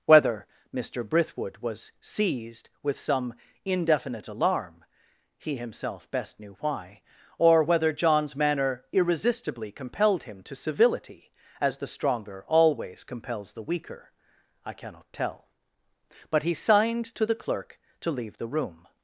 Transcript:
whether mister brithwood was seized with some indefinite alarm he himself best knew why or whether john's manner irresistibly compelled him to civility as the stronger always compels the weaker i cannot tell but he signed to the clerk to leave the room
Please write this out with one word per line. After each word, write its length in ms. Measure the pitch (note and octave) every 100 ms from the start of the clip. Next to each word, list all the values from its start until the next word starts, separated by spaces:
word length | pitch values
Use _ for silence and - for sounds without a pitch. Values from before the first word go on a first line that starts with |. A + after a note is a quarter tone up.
whether 420 | - D#3 B2+ G#2+ - _ _
mister 300 | C3 A#2 B2
brithwood 540 | G#2+ C3+ - - G2+ -
was 300 | A#2 G#2 - _
seized 680 | - - G#3 C3 A2+ A#2 - _
with 180 | C#3+ C3+
some 360 | - C3+ B2+ - - _
indefinite 600 | G3 F#3 E3 D3+ C3+ A#2 -
alarm 560 | G#2+ F3 E3 F2+ E2 _ _ _ _ _ _
he 200 | D#3+ C3
himself 520 | A#2+ G#2 B2+ F#2+ -
best 300 | B2+ G#2+ -
knew 180 | G#2 F#2+
why 420 | D3+ B2 F2+ G2+ _ _ - -
or 260 | E3 E3
whether 300 | D3+ E3+ D#3+
john's 420 | C#3+ E3 D3+ D3+
manner 480 | C3+ D3 C#3+ C3+ B2 _
irresistibly 800 | G3 F3 E3+ G#3+ A3+ - B2 G#2+
compelled 520 | - B2+ - G#3+ F#3
him 180 | - G2
to 120 | -
civility 760 | - - D3+ A#3+ C3+ - F2 _ _ - -
as 180 | C#3 C3+
the 100 | C3+
stronger 560 | - C#3+ A#2+ G#2 F#2+ -
always 560 | D#3+ D#3+ A#2+ G2 F#2
compels 500 | - B2 B2 A2+ G2
the 80 | -
weaker 500 | A2 E3+ - F#2+ - _ _ _ _ _
i 80 | A2
cannot 380 | G#2+ A2+ E2+ _
tell 340 | - A#2+ D#2 _ _ _ _ _ _ _ - -
but 140 | D#3
he 100 | D#3
signed 520 | E3 - G#3 A3+ A#3
to 200 | A#3 -
the 100 | A3
clerk 440 | A3+ - G#2+ - - _ _
to 100 | E3+
leave 280 | B2+ A2 -
the 100 | A#2
room 400 | D3 A#2 E2 E2+ _